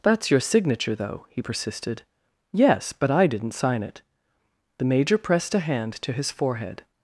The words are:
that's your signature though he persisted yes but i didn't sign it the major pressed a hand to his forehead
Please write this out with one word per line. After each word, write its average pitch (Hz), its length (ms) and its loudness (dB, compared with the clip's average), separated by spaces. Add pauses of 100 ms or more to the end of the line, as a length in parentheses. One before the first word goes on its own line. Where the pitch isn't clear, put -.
that's 220 280 2
your 139 80 6
signature 135 560 0
though 98 340 -8
he - 120 -8
persisted - 640 -8 (480)
yes 226 400 4
but 135 200 0
i 175 160 4
didn't 113 240 -4
sign 123 320 -2
it - 180 -12 (760)
the 127 80 -2
major 139 320 4
pressed 175 360 0
a 202 60 2
hand 120 420 -4
to 143 100 -6
his 139 200 -4
forehead 113 520 -4 (200)